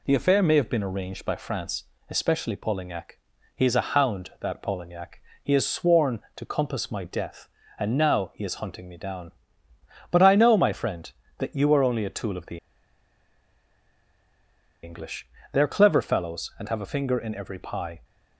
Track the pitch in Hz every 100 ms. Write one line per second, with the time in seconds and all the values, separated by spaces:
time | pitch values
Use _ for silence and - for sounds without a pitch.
0 | - 135 - 202 175 156 123 120 98 95
1 | 92 95 - 85 - 101 87 - - _
2 | _ - - 160 - 98 - 95 90 85
3 | - - _ _ _ _ 127 113 - 143
4 | 135 98 90 - 98 90 - 92 87 85
5 | 85 - - - - 139 - - 175 170
6 | 143 113 _ - - - 151 123 - 104
7 | 90 110 90 - - _ _ - 104 131
8 | 156 120 92 - 101 - 101 - 90 87
9 | 98 92 87 _ _ _ _ _ _ -
10 | - 175 190 202 233 214 123 - 107 87
11 | - _ _ _ - 139 147 147 131 117
12 | 101 - 110 90 - 85 _ _ _ _
13 | _ _ _ _ _ _ _ _ _ _
14 | _ _ _ _ _ _ _ _ 85 80
15 | 80 - - - - 135 143 - 202 151
16 | - 107 87 82 - - 107 110 98 143
17 | 135 123 110 107 98 95 - 101 85 85
18 | _ _ _